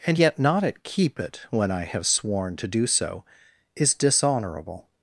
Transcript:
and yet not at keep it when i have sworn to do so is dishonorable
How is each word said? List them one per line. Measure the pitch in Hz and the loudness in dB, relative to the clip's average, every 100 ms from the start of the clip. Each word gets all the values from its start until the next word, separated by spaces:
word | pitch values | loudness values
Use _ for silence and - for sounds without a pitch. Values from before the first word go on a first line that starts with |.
and | - | 2
yet | 165 160 - | 4 4 4
not | 139 185 | 2 4
at | 190 - | 0 -4
keep | - - 170 - | -6 0 0 0
it | 85 - - | -10 -10 -4
when | 113 101 | 0 0
i | 92 | -2
have | 87 104 85 | -4 -4 -2
sworn | - 107 101 92 87 | -2 0 -2 -4 -6
to | 98 | -4
do | 110 120 | 0 0
so | - 87 90 _ - - _ _ | 0 -2 -6 _ -20 -20 _ _
is | - 147 | -2 0
dishonorable | - 143 - 143 131 98 80 78 85 _ _ | 2 2 4 2 0 -4 -8 -10 -14 _ _